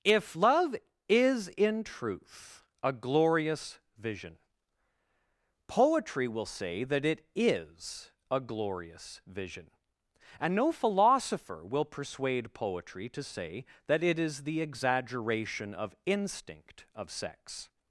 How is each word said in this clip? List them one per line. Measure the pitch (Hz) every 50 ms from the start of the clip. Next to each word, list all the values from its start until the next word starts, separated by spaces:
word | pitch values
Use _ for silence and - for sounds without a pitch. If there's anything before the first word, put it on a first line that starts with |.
| _
If | 202 214 214 - - -
love | 160 196 233 285 339 359 311 233 - _ _ _ _ _
is | - 202 233 254 262 269 233 196
in | 170 - - 202 214 214 220 208
truth | - - - 123 110 92 - - _ - - - - - - _ _ _ _
a | - 135
glorious | 135 117 110 123 135 156 160 160 165 160 156 156 156 139 - - - - _ _ _
vision, | 113 107 113 104 92 - 85 82 _ _ _ _ _ _ _ _ _ _ _ _ _ _ _ _ _ _ _ _ _ _ _ _ _ _
poetry | - - 196 254 302 330 311 - - - 143 127
will | 120 110 113 104
say | - - - 101 87 85 98 127
that | 131 143 143 139
it | 156 160 - _ _ _
is | 196 233 233 139 90 80 76 82 - - - - - - - _ _ _ _
a | 131 131
glorious | 123 117 117 107 107 101 95 90 85 82 82 80 - - - - _
vision, | 90 92 101 95 90 - 92 82 _ _ _ _ _ _ _ _ _ _ _ - - - -
and | 143 160 185
no | 208 262 330
philosopher | 320 - - 226 196 190 202 233 262 254 - - 226 180 - - 92 78 82
will | 95 123 147 151
persuade | 147 - - 139 - - - 135 131 127 123 113 117 _
poetry | - 117 101 92 87 - - - 92 104 120
to | - 147 139
say | - - 113 90 80 82 120 131 - - - _
that | - 147 160 165
it | 175 165
is | 160 165 160 143 139 139
the | 151 160 160
exaggeration | 165 156 135 110 131 127 127 131 127 113 123 123 110 113 113 110 110 - - - 104 101 104
of | 87 107 98 - _ _
instinct | 175 196 202 202 185 - - - - 80 76 _ - - - - _ _
of | 107 98 -
sex. | - - 107 82 - _ _ - - - - _ _ _ _ _